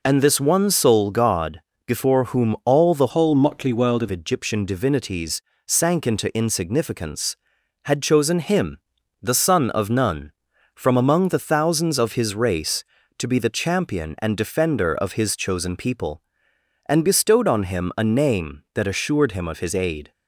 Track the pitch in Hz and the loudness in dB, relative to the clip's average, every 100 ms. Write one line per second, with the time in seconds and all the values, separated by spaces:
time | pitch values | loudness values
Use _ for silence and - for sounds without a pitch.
0 | 135 139 143 - 139 185 202 180 135 110 | 2 4 4 2 2 2 2 4 4 4
1 | 104 101 120 90 80 80 _ _ - 120 | 2 2 2 2 -2 -8 _ _ -8 -2
2 | 135 131 123 127 113 110 - 139 175 151 | 2 2 0 0 0 0 2 4 4 4
3 | 131 165 160 143 143 - 135 113 123 120 | 2 2 2 4 2 0 -4 0 0 0
4 | 113 90 - 123 - 107 98 92 131 139 | -2 -6 -6 -6 -4 -4 -4 -2 0 -2
5 | - 92 80 - _ _ - - 170 175 | -2 -6 -6 -8 _ _ -4 -2 0 0
6 | 127 107 98 110 113 - 87 127 165 101 | -2 -2 -2 -2 -2 -2 -2 -2 -2 -8
7 | 80 73 - - _ _ _ _ - 147 | -8 -6 -8 -8 _ _ _ _ -4 -2
8 | - 151 143 175 147 202 87 71 _ _ | 4 2 4 -2 2 0 0 -6 _ _
9 | _ _ 110 123 - 180 120 - 104 123 | _ _ -4 0 2 2 2 -2 0 0
10 | 120 78 73 _ _ _ _ - 131 123 | 0 -2 -10 _ _ _ _ -2 2 4
11 | 131 160 185 151 - 151 160 156 165 131 | 4 4 2 0 0 0 2 0 0 0
12 | 113 - 110 101 120 82 78 - - _ | 0 0 -2 0 0 0 -4 -8 -10 _
13 | _ - 123 127 113 - 165 180 175 92 | _ -8 -2 0 0 -2 -2 -2 -2 -6
14 | 78 76 110 104 110 - 160 127 87 76 | -6 -4 -4 -2 -2 0 0 0 0 0
15 | 98 - 107 - - 92 90 90 127 123 | -4 -2 -4 -4 -4 -4 -4 -6 -6 -4
16 | 80 76 _ _ _ _ _ _ - 156 | -8 -8 _ _ _ _ _ _ 0 0
17 | 160 196 - 226 202 113 95 92 87 - | 2 0 2 2 4 0 -2 -4 -4 -2
18 | 110 117 147 101 78 73 _ - 101 98 | 0 2 0 0 -4 -12 _ -4 -4 -4
19 | - 147 143 95 87 80 87 92 90 78 | -2 0 0 0 -6 -6 -4 -2 -2 -4
20 | - _ | -12 _